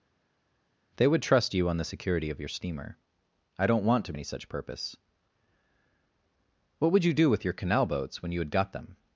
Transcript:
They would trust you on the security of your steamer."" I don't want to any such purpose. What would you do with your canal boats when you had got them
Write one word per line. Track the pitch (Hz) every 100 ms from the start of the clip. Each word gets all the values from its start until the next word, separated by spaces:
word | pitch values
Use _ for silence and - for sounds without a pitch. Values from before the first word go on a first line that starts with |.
| _ _ _ _ _ _ _ _ _ -
They | 131
would | 160
trust | - 131 -
you | 95 87
on | 82
the |
security | 80 - 98 87 78
of | 76
your | 71
steamer."" | - 92 76 71 - _ _ _ _ _ -
I | 101
don't | 117
want | 104 123 90
to |
any | 73
such | 71 67 -
purpose. | 71 69 64 - - _ _ _ _ _ _ _ _ _ _ _ _ _ _ _ _ _ _
What | 165
would | 190 170
you |
do | 147 160
with | 107
your | 90
canal | - 87 117 107
boats | 69 67 -
when | 87
you | 85
had | 78
got | 95 95
them | 65 73 87 _